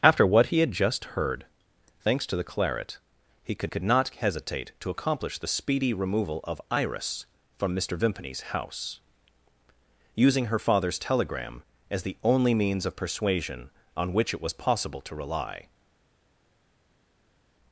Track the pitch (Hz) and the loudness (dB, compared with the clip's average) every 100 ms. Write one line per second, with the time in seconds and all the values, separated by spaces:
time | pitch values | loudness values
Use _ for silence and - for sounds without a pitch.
0 | 151 - 98 107 123 160 160 92 98 - | 8 8 8 8 6 4 2 2 0 0
1 | - - 71 64 - _ _ _ _ _ | -6 -4 -2 -4 -10 _ _ _ _ _
2 | 107 135 - 87 87 - 87 58 52 - | -2 0 -2 -4 -4 -2 0 0 -8 -14
3 | _ _ _ _ - 104 95 98 92 127 | _ _ _ _ -8 -6 -4 -2 2 2
4 | 131 - 110 80 - 71 60 _ 92 - | 2 0 -2 -2 -6 -8 -8 _ -6 -4
5 | - 151 80 - - - - 139 131 98 | -2 -2 -4 -6 -6 -4 -2 0 0 0
6 | 95 104 90 78 - 82 - 123 107 55 | 0 0 0 -4 -6 -8 -4 -4 -2 -4
7 | - - - _ _ _ 95 92 - 85 | -8 -10 -14 _ _ _ -2 -2 -2 0
8 | 110 - 73 65 - 85 - - - - | 0 0 -10 -12 -6 -6 -6 -10 -10 -12
9 | _ _ _ _ _ _ _ _ _ _ | _ _ _ _ _ _ _ _ _ _
10 | _ - 135 131 113 110 - 104 90 - | _ 4 4 4 0 0 2 2 2 -4
11 | - 131 80 67 58 60 - _ _ 98 | 0 0 0 -4 -8 -12 -18 _ _ -4
12 | 95 - 113 131 123 113 101 98 90 - | -4 -2 2 4 4 4 2 0 -2 -4
13 | 90 - 101 92 80 64 64 _ _ 76 | -6 -2 0 0 -2 -10 -14 _ _ -4
14 | 90 92 117 - 82 - - 117 90 69 | 0 0 0 -4 -6 -2 -2 0 -2 -8
15 | - 76 71 80 55 50 - _ _ _ | -10 -8 -4 -4 -4 -10 -16 _ _ _
16 | _ _ _ _ _ _ _ _ _ _ | _ _ _ _ _ _ _ _ _ _
17 | _ _ _ _ _ _ _ | _ _ _ _ _ _ _